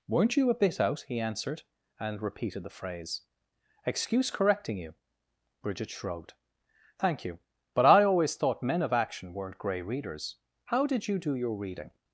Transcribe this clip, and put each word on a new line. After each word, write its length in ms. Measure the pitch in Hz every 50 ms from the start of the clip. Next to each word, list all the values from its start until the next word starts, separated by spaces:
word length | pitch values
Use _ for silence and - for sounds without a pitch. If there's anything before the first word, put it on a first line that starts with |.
| _
'Weren't 280 | - 110 131 202 240 -
you 140 | 285 269 247
a 60 | 233
bit 240 | 240 208 185 - -
out?' 260 | 104 101 139 - -
he 120 | - 123 117
answered, 440 | 113 113 107 - - 131 151 - - _ _ _ _ _ _ _
and 220 | 110 107 107 101
repeated 420 | 107 101 - - 120 101 - 101 87
the 60 | -
phrase. 520 | - - - 92 90 85 82 - - - _ _ _ _ _ _ _ _ _ _ _ _ _
'Excuse 460 | 131 - - - - 220 254 254 -
correcting 460 | - - 196 202 196 - - - 107
you.' 180 | 95 82 78 78 _ _ _ _ _ _ _ _ _ _ _ _ _
Bridget 280 | - 104 98 - 110 -
shrugged. 440 | - - - 95 87 85 85 - - _ _ _ _ _ _ _ _ _ _ _ _ -
'Thank 240 | - 185 151 - -
you. 160 | 90 85 85 _ _ _ _ _ _ _
But 120 | 127 123
I 180 | 139 170 202 208
always 320 | 202 190 175 160 143 -
thought 280 | - - 135 117 -
men 200 | 131 123 151 180
of 120 | 160 117 120
action 400 | 120 113 - - - - 90 87
weren't 240 | 98 95 95 95
grey 240 | _ - 104 95 92
readers. 560 | 87 95 120 143 - 92 78 76 - - - _ _ _ _ _ _
How 200 | - 233 254 285
did 220 | 269 269 226 -
you 100 | - 202
do 180 | 185 - 151 139
your 200 | 123 123 120 110
reading?' 360 | 101 101 95 90 82 73 69 _ _ _ _